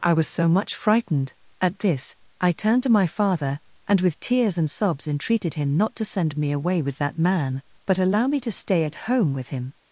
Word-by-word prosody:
I 175 - +4
was 160 -1 +3
so 170 0 +3
much 185 +5 +2
frightened 165 - +1 0.3
at 185 +2 0
this, 165 -11 +1 0.2
I 180 -1 +3
turned 230 - +1
to 265 - 0
my 205 -5 +5
father, 160 -8 -1 0.3
and 200 -2 +4
with 180 -4 0
tears 240 -7 +1
and 155 -3 +1
sobs 165 -5 0
entreated 165 +4 -1
him 145 -2 -1
not 215 +6 +1
to 220 - -2
send 165 -8 0
me 150 -1 -1
away 165 +4 0
with 140 -1 -5
that 145 +2 -3
man, 160 -7 0 0.2
but 190 -1 +1
allow 205 +7 +2
me 285 0 +1
to 230 -2 -3
stay 180 -4 +2
at 155 +7 -7
home 220 - +2
with 130 -2 -6
him. 130 0 -7
175 Hz, 220 wpm, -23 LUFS, 145-205 Hz, 0.3 s, my